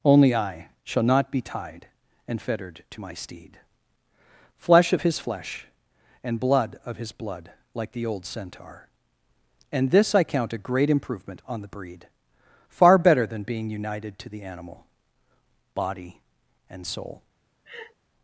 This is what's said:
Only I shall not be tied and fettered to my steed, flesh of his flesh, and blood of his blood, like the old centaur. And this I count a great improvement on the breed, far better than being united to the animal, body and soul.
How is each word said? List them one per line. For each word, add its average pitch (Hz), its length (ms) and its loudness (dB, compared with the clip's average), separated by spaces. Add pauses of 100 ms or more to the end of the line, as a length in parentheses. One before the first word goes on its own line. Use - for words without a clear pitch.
Only 139 300 8
I 98 360 -4 (140)
shall - 200 0
not 131 280 2
be 135 100 -2
tied 85 460 -12 (400)
and 117 140 -6
fettered 95 500 -8
to - 100 -14
my 92 140 -12
steed, 82 460 -16 (960)
flesh 170 360 6
of 165 80 -2
his 165 180 0
flesh, - 500 -10 (560)
and 117 160 -4
blood 127 460 0
of 117 120 -8
his 113 140 -10
blood, 90 400 -10 (220)
like 113 200 -8
the 117 120 -6
old 101 200 -6
centaur. 90 640 -14 (840)
And 131 200 0
this 196 220 4
I 190 100 6
count 123 300 -2
a 113 40 -6
great 127 320 0
improvement 117 580 -2
on 117 140 -6
the 101 60 -14
breed, 92 400 -14 (600)
far 185 280 8
better 156 280 6
than 104 180 -8
being 110 260 -6
united 104 500 -8
to - 100 -16
the 104 140 -12
animal, 87 420 -14 (880)
body 92 480 -6 (480)
and 92 160 -14
soul. 85 380 -10 (1000)